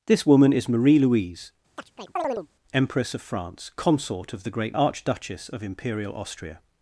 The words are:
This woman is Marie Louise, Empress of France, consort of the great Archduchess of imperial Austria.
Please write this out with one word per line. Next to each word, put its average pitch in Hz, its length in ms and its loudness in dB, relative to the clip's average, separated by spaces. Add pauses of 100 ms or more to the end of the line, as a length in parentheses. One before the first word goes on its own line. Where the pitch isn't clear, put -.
This - 180 2
woman 139 260 8
is 120 160 0
Marie 127 300 4
Louise, 113 540 0 (1200)
Empress 131 440 -2
of 110 60 -10
France, - 540 -10
consort 131 560 -2
of 101 120 -12
the 110 80 -8
great 113 240 -6
Archduchess - 760 -4
of 107 120 -12
imperial 104 540 -8
Austria. 90 480 -14 (200)